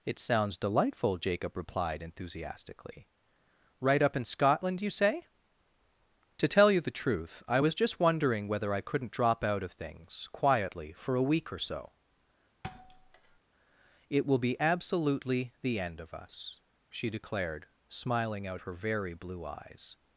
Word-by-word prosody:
"It - - -4
sounds 105 -6 +2
delightful," 105 - +1
Jacob 90 +1 -3
replied 75 - -4
enthusiastically. 85 +1 -11 0.7
"Right 135 +3 +4
up 145 -1 +4
in 130 -4 -2
Scotland 170 - +3
you 205 - -1
say? 205 - +2 1.1
To - - +4
tell 205 +1 +9
you 185 -3 +4
the - - -4
truth, 95 - -4
I 125 +2 +4
was 155 +3 +4
just 225 +5 +2
wondering 145 -11 +3
whether 105 -1 -1
I 100 - 0
couldn't 125 -1 -4
drop 115 -2 +2
out 105 -2 +1
of 90 - -7
things - - -12
quietly 75 +1 +1
for 130 +8 -3
a 130 +1 +2
week 160 +2 +1
or - - -8
so." - - -4 2.2
"It 140 -2 +2
will 135 -2 +4
be 125 0 -1
absolutely 145 -7 +1
the 125 -4 -1
end 85 -3 -5
of 80 0 -15
us," - - -7 0.3
she 115 - -4
declared, 95 -8 -5 0.2
smiling 110 -5 -1
out 90 -1 -8
her 95 - -9
very 100 -1 -3
blue 90 0 -11
eyes. - - -10
120 Hz, 150 wpm, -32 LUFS, 95-145 Hz, 2.2 s, tell